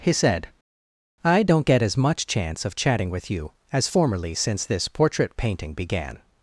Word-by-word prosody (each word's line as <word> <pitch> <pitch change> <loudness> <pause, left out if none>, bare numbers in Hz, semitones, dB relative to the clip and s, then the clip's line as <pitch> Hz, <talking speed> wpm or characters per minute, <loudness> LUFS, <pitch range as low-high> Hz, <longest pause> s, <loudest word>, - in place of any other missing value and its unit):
He - - +3
said: - - +2 0.8
"I 175 +5 +5
don't 165 -7 +4
get 125 -3 +5
as 105 - 0
much 140 +4 +1
chance 80 -7 -3
of - - -5
chatting 90 -1 +1
with 90 0 -7
you 80 -8 -6 0.2
as 135 -4 +2
formerly 95 - +1
since 95 -1 -1
this 90 - -1
portrait 155 0 +1
painting 95 -10 -5
began. 90 +2 -6
110 Hz, 175 wpm, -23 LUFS, -, 0.8 s, I